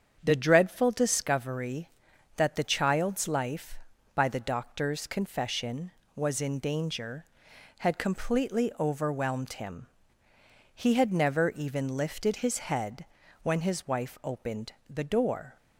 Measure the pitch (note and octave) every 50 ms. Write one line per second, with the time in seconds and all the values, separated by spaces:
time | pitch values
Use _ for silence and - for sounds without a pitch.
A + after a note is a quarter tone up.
0 | _ _ _ - - D3 D3+ C3+ B2+ D3+ E3 E3 F#3 F#3 - - B3 B3 A3 -
1 | B3 A#3 - - - - C#3+ C3+ A#2 C3 B2+ B2+ B2 B2 C3 D3+ E3+ - - _
2 | _ _ _ _ _ _ - - D#3 D3+ - - D3 - - - D3+ C#3 C#3+ D3+
3 | F3 G3 G3 - - F3 D3+ C#3 B2+ B2 C#3+ E3 - - - - - - - _
4 | _ _ _ - C3+ C3+ A#2 C3 A#2+ - B2+ A#2+ A#2+ - - - D3 C#3+ D3 D3+
5 | - - - G3 G3+ - - - B2 B2 - - - A#2+ A#2 C#3+ E3+ F3+ _ _
6 | _ _ _ C#3+ D3 D3 C#3 - D3 C#3 C#3 C3+ C3 C#3+ D3 D#3 D#3+ D#3+ - -
7 | A2+ A2+ B2 D3+ - _ _ _ _ - - - - - _ _ - F3 E3+ -
8 | - G3 F#3+ - - - A#3+ B3+ C4+ - - A3+ A#3+ A3 - - D#3 D3+ D3 C#3
9 | D3+ D3+ D3 C3+ C3+ C3 C3 B2+ C3 A#2+ - - A2 G2 F2 F2 - _ _ _
10 | _ _ _ _ _ _ _ _ _ _ - - _ _ _ - - A#3+ A#3 B3
11 | C4 G#3+ F#3 E3+ D3+ C#3+ C#3 D#3 E3 E3+ - D3 D3 C#3 C3 C#3+ C3+ C3+ C3 C3+
12 | D3 D#3 - - - G#3+ G#3+ - - B3 - - - - D3+ B2 A2 G#2 - -
13 | E3+ _ _ _ - - - _ - E3 D#3+ E3 D#3+ F#3+ F#3 - - - C3 B2
14 | B2 B2+ - - - C#3+ B2+ - _ A#2+ A2 G#2+ A2 - - _ _ - C#3+ D3
15 | D3+ D3 G#3 A3+ B3+ G3 A2+ F#2+ - C3 - _ _ _ _